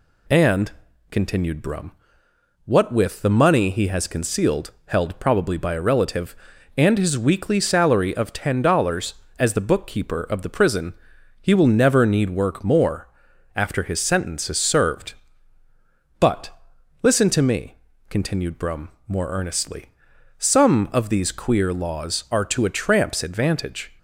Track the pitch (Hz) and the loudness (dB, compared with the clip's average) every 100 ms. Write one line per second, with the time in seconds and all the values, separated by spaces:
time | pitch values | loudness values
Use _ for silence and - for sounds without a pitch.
0 | _ _ - 165 147 95 104 - _ _ | _ _ 0 4 4 2 -2 -6 _ _
1 | _ - 95 95 85 78 71 76 - _ | _ -4 -2 -2 -2 -4 -8 -10 -12 _
2 | _ _ _ _ _ _ - 139 214 117 | _ _ _ _ _ _ 0 2 2 2
3 | 90 - 104 104 156 143 95 95 95 90 | 0 0 2 4 6 4 2 0 -2 -2
4 | - 85 82 - 151 73 - _ - 101 | -4 -6 -6 0 0 0 -6 _ -2 -2
5 | 85 - 135 107 90 87 87 82 92 131 | -2 -2 0 0 0 -4 -4 -2 0 0
6 | 92 87 87 - - - _ - 160 220 | 0 -4 -8 -14 -20 -20 _ 0 2 2
7 | 185 135 120 190 - 208 - 180 170 110 | 0 0 0 0 0 -2 0 2 4 2
8 | 92 - 110 - 147 127 143 180 87 85 | 2 -2 -6 -4 -2 0 2 2 0 -2
9 | - - - - 123 107 101 190 - 107 | -6 -12 -20 -2 -2 0 0 -2 0 -8
10 | - 82 - 101 90 - 196 101 82 - | -4 -6 -4 -6 -6 0 0 2 -6 -12
11 | - - - _ - 196 143 110 131 131 | -20 -20 -20 _ 2 4 6 6 4 4
12 | 113 104 101 90 98 - 98 160 98 76 | 4 2 0 0 -2 -2 0 2 2 -2
13 | - _ _ _ _ 101 101 - 90 85 | -14 _ _ _ _ -6 -4 -4 -4 -6
14 | - 185 85 80 - - - 156 87 67 | -2 -2 -2 -8 -6 -4 0 2 2 -2
15 | - - _ _ _ _ _ _ _ _ | -14 -20 _ _ _ _ _ _ _ _
16 | _ _ 151 - - - - _ _ _ | _ _ 0 0 -12 -20 -20 _ _ _
17 | 226 - 202 - 131 101 57 _ _ _ | 0 4 2 2 2 0 -6 _ _ _
18 | _ 107 90 95 87 78 85 80 82 _ | _ -6 -4 -4 -4 -4 -8 -8 -12 _
19 | - 95 82 92 90 - - - - _ | -8 -4 -4 -6 -6 -6 -8 -12 -16 _
20 | _ _ - _ - 262 277 127 101 123 | _ _ -20 _ 0 4 4 4 2 -2
21 | 107 104 92 - - 113 92 90 87 80 | 0 -2 -2 -6 0 0 0 -2 -6 -6
22 | 82 - - 110 98 - 101 - - 208 | -6 -8 -2 -2 -2 -2 -2 -2 0 2
23 | - - 85 95 143 165 - - - _ | 2 -4 -6 -2 -2 -2 -6 -12 -16 _